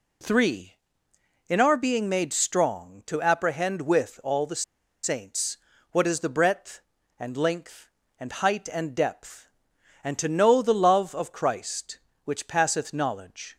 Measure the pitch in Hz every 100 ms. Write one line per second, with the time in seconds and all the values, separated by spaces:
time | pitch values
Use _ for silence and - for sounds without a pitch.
0 | _ _ - 226 220 104 90 _ _ _
1 | _ _ _ _ _ 175 269 294 254 240
2 | 202 185 160 - - 180 151 92 90 98
3 | - 156 165 170 175 143 185 190 143 170
4 | 117 - 131 143 147 160 - _ _ _
5 | - 135 98 - - - _ _ _ 175
6 | 175 160 160 131 175 202 - - _ _
7 | _ _ 120 127 160 175 175 - _ _
8 | _ _ 127 - 190 208 - 165 160 127
9 | 139 - - - _ _ _ _ _ _
10 | 143 143 160 160 214 254 226 220 180 190
11 | 185 147 165 - 147 107 - - - -
12 | _ _ - 143 - 170 160 160 - 147
13 | 139 98 90 - -